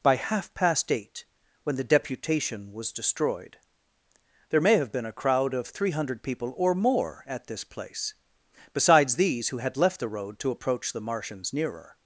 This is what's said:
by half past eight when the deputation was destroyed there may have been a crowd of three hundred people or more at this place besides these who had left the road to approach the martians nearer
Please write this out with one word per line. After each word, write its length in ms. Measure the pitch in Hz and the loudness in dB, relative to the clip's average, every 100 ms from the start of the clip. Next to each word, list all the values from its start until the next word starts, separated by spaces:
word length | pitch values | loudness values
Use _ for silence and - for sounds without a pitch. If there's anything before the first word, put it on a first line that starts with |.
by 120 | 143 | 4
half 380 | 131 - 214 - | 2 0 -4 -4
past 360 | - 180 156 - | 0 0 0 0
eight 340 | 127 101 - - _ _ _ | -2 -4 -18 -18 _ _ _
when 120 | - | -6
the 80 | 135 | -4
deputation 880 | 123 147 - 131 - 156 - 107 101 | 2 2 2 -8 -2 -2 -2 -8 -12
was 180 | 104 110 | -12 -10
destroyed 640 | - - - 147 92 92 - _ _ _ _ _ _ _ _ _ | -4 -4 0 -2 -2 -10 -20 _ _ _ _ _ _ _ _ _
there 120 | 156 | 4
may 120 | 175 | 6
have 180 | 214 127 | 4 4
been 140 | 127 | -2
a 60 | 113 | -6
crowd 420 | - 135 131 135 | -2 2 4 2
of 140 | 127 120 | -2 -6
three 240 | - 202 | -2 -2
hundred 320 | 151 139 123 | 0 -4 -4
people 300 | - 123 120 156 | -6 -4 -6 0
or 160 | 180 | 0
more 500 | 180 226 254 85 - 131 | 2 2 2 -2 -8 -10
at 180 | 127 | -10
this 180 | - 107 | -8 -10
place 520 | - - 98 - - - _ _ _ - - | -10 -12 -10 -8 -10 -12 _ _ _ -20 -8
besides 420 | 139 - 160 139 | 0 8 8 6
these 340 | 120 190 120 - | 2 2 0 -4
who 100 | 123 | -4
had 180 | 127 131 | -4 0
left 220 | 180 - | 0 0
the 80 | 117 | -6
road 320 | 104 101 107 | -6 -8 -4
to 100 | 135 | -4
approach 420 | 120 - 123 - | -2 -4 -2 -4
the 100 | 113 | -6
martians 520 | 107 113 - 98 95 | -6 -6 -8 -10 -6
nearer 440 | 143 156 82 - - | -4 -4 -6 -16 -20